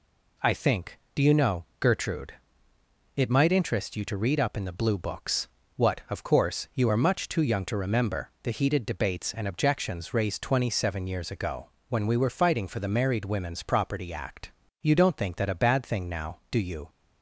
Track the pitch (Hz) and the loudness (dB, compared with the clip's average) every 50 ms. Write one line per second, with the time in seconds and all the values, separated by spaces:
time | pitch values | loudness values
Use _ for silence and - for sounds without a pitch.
0 | _ _ _ _ _ _ _ _ - 123 110 - - 147 120 92 82 - - _ | _ _ _ _ _ _ _ _ 0 0 0 2 2 0 0 0 -2 -10 -16 _
1 | _ _ _ 147 139 147 151 151 139 110 92 85 - _ _ _ - 127 110 - | _ _ _ 4 6 6 6 6 4 2 0 -2 -6 _ _ _ 2 2 2 2
2 | - 117 87 73 69 - - - _ _ _ _ _ _ _ _ _ _ _ _ | 0 -4 -4 -6 -8 -12 -16 -20 _ _ _ _ _ _ _ _ _ _ _ _
3 | _ _ _ - 131 110 123 131 151 170 185 190 175 - 123 101 - - - 110 | _ _ _ -2 0 2 4 4 4 4 4 2 2 2 -2 -2 -2 -4 -6 -6
4 | 101 - 107 95 107 127 151 151 127 110 - 110 98 92 85 90 113 110 104 92 | -4 -4 -2 -2 0 0 0 0 -2 -2 -2 -4 -6 -4 -4 0 0 2 2 0
5 | - 82 - - _ - - - - - _ _ _ _ _ - 120 107 92 - | -2 -6 -6 -6 _ -4 -4 -4 -4 -8 _ _ _ _ _ 2 2 2 2 0
6 | - - 104 - - - 156 135 95 87 - - - - _ 127 123 113 107 110 | -8 -8 -10 -8 0 2 4 4 4 2 -2 -6 -10 -8 _ 0 2 2 2 2
7 | 135 175 190 - - - - 165 156 120 110 98 95 - 117 101 92 95 107 120 | 2 2 0 -2 -6 -4 -2 0 2 2 0 0 -2 -2 -4 -4 -2 0 0 0
8 | 123 104 85 71 - - _ _ - 123 113 - 139 139 151 139 110 - 90 - | 0 0 -2 -4 -6 -10 _ _ -6 -6 -2 0 0 0 0 0 -2 -2 -2 0
9 | 113 98 90 87 - - - 113 107 101 92 - - 139 139 - - - 95 95 | 0 0 0 -2 -6 -8 -6 -4 -4 -4 -2 0 0 0 0 0 -4 -6 -6 -6
10 | 98 - - 117 107 104 - - - - 135 127 123 120 - - - 104 90 98 | -6 -2 0 0 0 0 -2 -6 -2 0 0 2 2 0 -2 0 -2 0 -2 -2
11 | 92 92 92 92 82 - 101 - - 80 67 64 - _ _ _ _ _ 123 113 | -4 -2 -4 -4 -4 -6 -8 -6 -4 -4 -4 -6 -10 _ _ _ _ _ -2 0
12 | 104 107 120 120 131 123 - - 175 175 160 120 98 87 - 95 95 98 101 117 | 0 2 2 2 2 0 2 2 2 2 2 0 -2 -4 -4 -4 -2 0 0 2
13 | 131 135 127 110 101 95 104 101 90 85 85 - - - 127 110 95 _ 107 87 | 2 2 0 -2 -2 -2 -2 -2 -2 -4 -8 -10 -4 0 0 0 0 _ -4 -6
14 | 92 85 85 73 67 - - - - - _ _ _ _ _ _ - 151 151 151 | -6 -6 -6 -8 -8 -10 -12 -16 -20 -20 _ _ _ _ _ _ 2 2 4 6
15 | 180 185 - - 107 92 85 - 101 95 92 85 120 117 127 139 127 - 117 98 | 4 4 4 0 -2 -2 0 -2 -2 -2 0 2 2 2 2 2 0 -2 -4 -4
16 | 90 87 87 80 78 80 78 _ _ _ - 120 95 87 85 76 73 - _ _ | -2 -4 -6 -6 -6 -8 -10 _ _ _ -2 -2 -2 -2 -6 -8 -10 -12 _ _
17 | _ _ _ _ | _ _ _ _